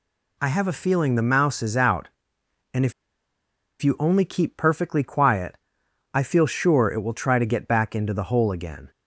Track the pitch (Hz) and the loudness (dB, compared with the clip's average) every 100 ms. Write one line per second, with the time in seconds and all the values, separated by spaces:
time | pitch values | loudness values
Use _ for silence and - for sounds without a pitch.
0 | _ _ _ _ 143 160 190 156 185 180 | _ _ _ _ -4 -2 -4 -4 -2 0
1 | 147 120 113 135 143 - 113 117 123 85 | 2 0 2 2 2 -2 -4 0 0 0
2 | - _ _ _ _ _ _ 127 131 - | -6 _ _ _ _ _ _ -2 -2 -4
3 | _ _ _ _ _ _ _ _ 139 135 | _ _ _ _ _ _ _ _ -2 0
4 | 156 190 185 - 175 - 156 156 175 156 | 0 0 0 -2 -4 0 -2 0 -4 -4
5 | 131 - 139 104 87 _ _ _ _ _ | -4 0 2 2 -4 _ _ _ _ _
6 | _ 139 135 170 156 - 180 147 107 110 | _ -4 0 2 2 0 2 2 2 -2
7 | 104 110 135 123 117 107 - 117 110 110 | -6 -4 0 0 0 -2 0 0 0 -2
8 | 104 101 92 123 110 90 85 73 - _ | -2 -4 -2 0 0 -2 -8 -12 -18 _